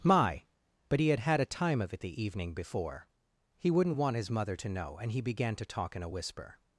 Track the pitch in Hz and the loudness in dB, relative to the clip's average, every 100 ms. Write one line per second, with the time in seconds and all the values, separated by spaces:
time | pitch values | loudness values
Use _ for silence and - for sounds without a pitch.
0 | 170 190 107 78 _ _ _ _ _ 143 | 6 6 4 0 _ _ _ _ _ 2
1 | 156 139 139 156 135 - 175 135 95 - | 4 4 2 2 2 0 2 2 0 -4
2 | 92 82 107 95 87 82 85 107 80 67 | -8 -4 -4 -2 -6 -6 -4 -4 -4 -8
3 | - _ _ _ _ _ 175 170 180 139 | -16 _ _ _ _ _ 2 4 2 2
4 | 143 117 95 113 104 92 104 95 80 80 | 2 0 0 -2 0 -4 -4 -4 -6 -6
5 | 117 123 120 110 117 107 107 - 87 95 | -4 -2 -2 -2 -2 -2 -6 -4 -4 -6
6 | 85 90 - - - - _ | -6 -6 -8 -10 -16 -18 _